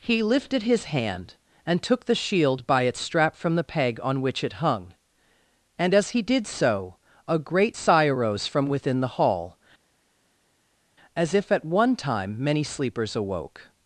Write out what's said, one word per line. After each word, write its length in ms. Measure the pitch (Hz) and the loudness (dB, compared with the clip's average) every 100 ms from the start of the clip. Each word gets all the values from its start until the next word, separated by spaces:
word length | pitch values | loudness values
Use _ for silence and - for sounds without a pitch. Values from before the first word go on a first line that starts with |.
He 200 | - 233 | 0 0
lifted 400 | 214 269 - 269 | 2 0 0 -4
his 220 | 208 233 | 2 0
hand 500 | - 151 110 90 90 - _ _ | 0 -4 -2 -6 -10 -20 _ _
and 200 | - 175 | -2 -2
took 220 | - 156 | 0 -2
the 100 | - | 0
shield 500 | 233 - 190 143 131 | -2 0 2 2 0
by 180 | - 131 | 0 2
its 160 | 127 - | 2 -2
strap 360 | - 170 156 | -4 0 0
from 200 | - 175 | 0 -2
the 80 | 170 | -2
peg 380 | 160 165 127 113 | -2 -2 -2 -2
on 200 | 113 135 | -4 -2
which 240 | 131 - 135 | -2 -2 -6
it 80 | |
hung, 400 | - 160 110 90 - _ _ _ _ _ _ _ - | -2 -2 -2 -6 -20 _ _ _ _ _ _ _ -4
and 160 | 180 | 2
as 180 | 196 196 | 2 2
he 100 | 240 | -4
did 260 | 208 262 214 | 0 0 -2
so, 480 | - 139 101 92 - _ _ - | 0 0 0 -4 -14 _ _ -4
a 100 | 160 | -4
great 380 | 139 180 220 | 0 2 2
sigh 320 | - - 165 151 | 2 4 6 6
arose 400 | 131 113 101 - | 2 0 0 -2
from 220 | 147 139 | -2 0
within 320 | 139 143 131 | -2 0 -2
the 80 | 127 - | -2 2
hall, 420 | 143 92 90 - _ _ _ _ _ _ _ _ _ _ _ _ _ _ _ - | 2 2 -6 -16 _ _ _ _ _ _ _ _ _ _ _ _ _ _ _ -4
as 160 | 170 | 0
if 180 | 196 - | 0 0
at 140 | 185 | -2
one 320 | 156 180 240 247 | 0 2 2 0
time 400 | 143 110 95 110 | -2 -2 -4 -4
many 240 | 143 151 | -2 0
sleepers 540 | 147 - 123 120 107 117 | -2 -4 -4 -2 -4 -4
awoke. 540 | 98 90 69 - - _ | -4 -4 -8 -16 -20 _